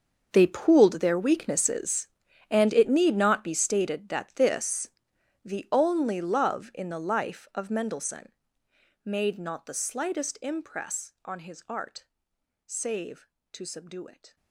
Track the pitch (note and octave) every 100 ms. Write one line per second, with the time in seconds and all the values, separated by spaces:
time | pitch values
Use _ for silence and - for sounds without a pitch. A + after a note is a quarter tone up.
0 | _ _ _ F#3+ F3+ - - D#4+ G3 E3
1 | F3 F3 A3+ E4 - D3+ - - - -
2 | - _ _ _ _ G#3+ G#3+ A#3 A3+ C#4+
3 | F4 G3+ G3+ - E3+ D#3+ - G#3 F3+ D3+
4 | G#3 D3+ - - B3+ - - - - _
5 | _ _ _ _ - G3+ - B3+ E4 E4+
6 | C4 F#3 E3+ A#3+ B3 - G#3+ - F#3 E3
7 | E3 A3 - F3 - - G3 A3 A3+ D#3
8 | - - - _ _ _ _ _ _ _
9 | G#3 G3+ G#3 G3+ E3+ E3 - - - B3
10 | E4+ D#4+ C4+ - C4+ D#4+ D4+ - - -
11 | - _ - F3+ E3+ E3 - A3+ - -
12 | _ _ _ _ _ _ _ - - G2
13 | C#2 - _ _ _ - F3+ D#3+ F3 F3+
14 | E3+ _ _ _ _